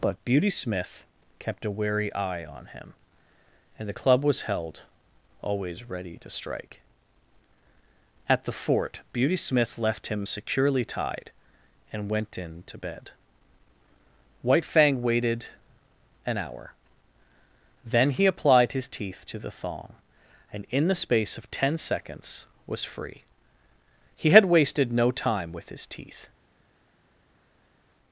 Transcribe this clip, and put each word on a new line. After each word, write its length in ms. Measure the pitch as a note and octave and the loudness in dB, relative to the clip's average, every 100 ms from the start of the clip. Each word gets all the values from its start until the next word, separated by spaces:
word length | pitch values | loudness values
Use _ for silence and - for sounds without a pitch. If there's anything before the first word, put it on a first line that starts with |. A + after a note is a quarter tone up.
But 160 | G#2+ F#2+ | 0 -2
Beauty 240 | A#2+ C3+ G3+ | 2 2 4
Smith 540 | - A#2+ G2 F2+ - - _ _ _ | 2 2 0 -4 -12 -20 _ _ _
kept 240 | - G#2+ | -8 -4
a 80 | G#2+ | -6
wary 400 | G2+ G#2 G#2+ G#2 | -2 0 0 -2
eye 260 | - F#2+ F2+ | -2 -4 -4
on 240 | D#2 C#2+ F#2 | -8 -12 -14
him, 200 | - - - _ _ _ _ _ _ _ - | -16 -16 -20 _ _ _ _ _ _ _ -10
and 100 | G#2+ | -8
the 60 | |
club 320 | - C3+ B2+ | 0 4 6
was 200 | D3 - | 4 0
held 400 | - F#2+ E2 - - _ _ _ _ _ | -2 -4 -4 -12 -20 _ _ _ _ _
always 480 | - G2+ F#2 E2+ A#2+ | -4 -2 -4 -8 -8
ready 280 | F2+ F2+ E2 | -8 -8 -12
to 100 | - | -8
strike. 480 | - - B1 - - _ _ _ _ _ _ _ _ _ _ _ _ _ _ - | -8 -6 -8 -10 -20 _ _ _ _ _ _ _ _ _ _ _ _ _ _ 0
At 160 | C3+ | 0
the 80 | - | 0
fort 480 | - - A#2+ D#2+ - - | -6 0 0 0 -8 -8
Beauty 240 | A#2+ C#3 F#3 | 0 0 0
Smith 380 | - B2 A#2+ - | 0 2 0 0
left 300 | A2 G#2+ - | -2 -2 -4
him 200 | G#2+ | -4
securely 600 | G2 - - - C#3 C3+ | -2 -4 -2 0 0 0
tied 460 | A#2 - D2 - - _ _ _ _ _ _ | -2 -4 -4 -6 -12 _ _ _ _ _ _
and 180 | G#2+ G#2 | -6 -2
went 280 | G#2+ G#2+ - | -2 -2 -8
in 260 | E2+ E2 - | -8 -10 -12
to 120 | G#2 | -8
bed. 320 | F2 E2 - - _ _ _ _ _ _ _ _ _ _ _ _ | -10 -10 -16 -20 _ _ _ _ _ _ _ _ _ _ _ _
White 220 | B2 D3+ | 2 2
Fang 380 | - D#3+ D3 C3 | 4 4 6 4
waited 440 | A#2+ A#2 A#2 A#2 - - _ _ _ _ _ _ - | 2 2 2 -2 -6 -16 _ _ _ _ _ _ -4
an 100 | A2 | -4
hour. 380 | D#2+ A#1+ - - _ _ _ _ _ _ _ _ _ _ | -4 -10 -14 -20 _ _ _ _ _ _ _ _ _ _
Then 260 | A2+ A#2 C#3 | 0 2 4
he 160 | B2+ G3 | 4 2
applied 460 | - D3 B2+ B2 | 4 6 6 6
his 160 | C3+ - | 0 -4
teeth 360 | - G2+ - - | -4 -6 -8 -10
to 100 | - | -8
the 140 | - | -10
thong, 420 | - F2 E2 - - _ _ _ - _ | -6 -8 -8 -12 -20 _ _ _ -20 _
and 140 | G#2 - | -12 -4
in 160 | C#3 E3 | 0 2
the 80 | F3+ | 2
space 420 | - A#2 G#2+ - | 2 2 2 -4
of 120 | - | -6
ten 280 | - C#3 D#3+ | -2 0 2
seconds 680 | - F2 - D2+ - - - _ - | 0 0 -4 -10 -8 -8 -12 _ -8
was 180 | - | -6
free. 400 | - - C#2+ - _ _ _ _ _ _ _ _ _ - | -6 -8 -10 -12 _ _ _ _ _ _ _ _ _ -2
He 160 | D#3+ | 8
had 140 | G3 F#3+ | 8 8
wasted 460 | E3+ C#3+ - B2 | 6 6 2 2
no 200 | A#2 A#2+ | 2 2
time 400 | B2 B2+ G#2 E2+ | 2 -2 -2 -4
with 180 | E2 - | -10 -12
his 160 | - - | -10 -8
teeth. 420 | - - - - _ _ _ _ _ _ _ _ _ _ _ _ _ _ _ _ _ _ | -10 -12 -18 -20 _ _ _ _ _ _ _ _ _ _ _ _ _ _ _ _ _ _